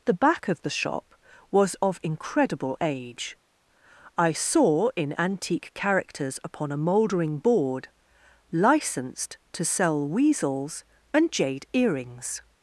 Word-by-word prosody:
The 240 Hz, -, +4 dB
back 285 Hz, -, +3 dB
of -, -, -1 dB
the -, -, -4 dB
shop -, -, -3 dB, 0.4 s
was 200 Hz, -2 st, +4 dB
of 190 Hz, -2 st, +1 dB
incredible 165 Hz, -, -1 dB
age. 130 Hz, -7 st, -4 dB, 0.8 s
I 170 Hz, -2 st, +4 dB
saw 160 Hz, -, +4 dB
in 150 Hz, -3 st, -3 dB
antique 175 Hz, -1 st, -2 dB
characters 180 Hz, -8 st, -1 dB
upon 150 Hz, -3 st, -7 dB
a 145 Hz, -, -4 dB
mouldering 175 Hz, -2 st, +1 dB
board, 135 Hz, -, +1 dB, 0.6 s
"Licensed 170 Hz, -, +2 dB, 0.2 s
to 170 Hz, -, -4 dB
sell 155 Hz, -5 st, +2 dB
weasels 160 Hz, -, 0 dB, 0.3 s
and 320 Hz, +3 st, +5 dB
jade 135 Hz, 0 st, -1 dB
earrings." 130 Hz, -, -1 dB
170 Hz, 120 wpm, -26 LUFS, 145-200 Hz, 0.8 s, and